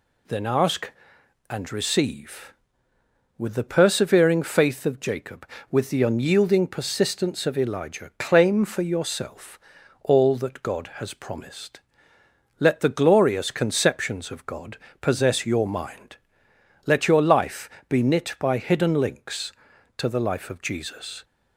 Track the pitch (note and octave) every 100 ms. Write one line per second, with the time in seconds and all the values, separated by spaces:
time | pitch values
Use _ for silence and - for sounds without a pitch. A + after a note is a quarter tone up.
0 | _ _ _ A2 G#2+ B2+ F3+ - - _
1 | _ _ _ _ _ A2 F2+ G#2 - -
2 | C#3 C#2+ D2 - - _ _ _ _ _
3 | _ _ _ _ A#2 A2+ A#2 - F#3+ -
4 | G3 F#3 E3 E3 D3+ - D3 B2+ D#3 C3
5 | - F#2 - F2 - - - C3+ C3 C3+
6 | A#2 A#2 C#3+ F#3+ G3 F#3+ F3+ - - -
7 | F#3 - F3+ E3+ D3 C3+ B2 G2+ D#2 -
8 | E2 _ - E3+ F3+ G3+ G3+ - F3 E3+
9 | D#3+ - - - - - _ - _ _
10 | - C3+ C3 C3 B2+ - - F2 E2+ -
11 | A2 - - E2+ - - - - _ _
12 | _ _ _ _ _ _ D#3 - C#3+ B2+
13 | C#3+ G#3 D#3+ F#2+ - - A2+ - E3 -
14 | - F#2+ - F2+ - D#2 F2 - - _
15 | - B2+ C3 A#2 A#2 A#2 G#2 G2 D2+ -
16 | - - _ _ _ _ _ _ - D3
17 | - D#3 D#3 D3 F2+ - - - _ C3
18 | A#2+ E3 - - C3+ B2+ - D#3+ E3+ D#3
19 | B2+ - - - - _ _ _ _ -
20 | B2 B2 A2+ F2+ - F2+ - F2+ D#2 -
21 | - - _ _ _